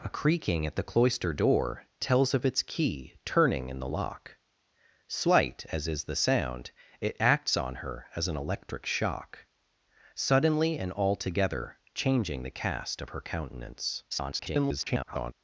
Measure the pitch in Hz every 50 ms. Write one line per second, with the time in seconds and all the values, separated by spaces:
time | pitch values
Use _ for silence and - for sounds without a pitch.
0 | - - - - - 151 170 170 - - 87 80 78 78 - - - - - 117
1 | 120 127 - - - 87 76 - 95 131 127 78 65 60 60 - - _ _ _
2 | - - 127 127 135 127 - 123 - 135 - - - - - - 165 117 80 67
3 | 65 - - - _ - - 170 165 135 87 67 64 64 65 65 64 65 76 95
4 | 85 - - - _ - - _ _ _ _ _ _ _ _ _ _ _ _ _
5 | _ _ - - - 175 180 147 80 64 - - - - - 80 76 82 78 73
6 | - - 71 - - - 135 117 78 62 62 62 62 - _ - - - - _
7 | 107 107 - - 107 120 139 147 - - - 95 67 64 65 - - 67 58 60
8 | - - - - 82 87 80 73 69 80 98 - - - - - - - - -
9 | 117 95 69 - - _ - - - _ _ _ _ _ _ _ _ _ _ _
10 | - - _ - - - - 135 143 160 156 151 160 165 165 - 92 90 - -
11 | 101 98 101 - - 98 85 98 98 92 78 64 55 - - _ _ _ _ -
12 | - 135 135 127 101 82 73 64 62 64 - - - 101 73 58 - - - -
13 | 69 - - - - - - 82 78 65 - 60 58 57 57 - - - - -
14 | _ _ - - 69 69 69 - - - 78 143 143 139 71 69 - - 123 -
15 | - - - 131 120 120 - _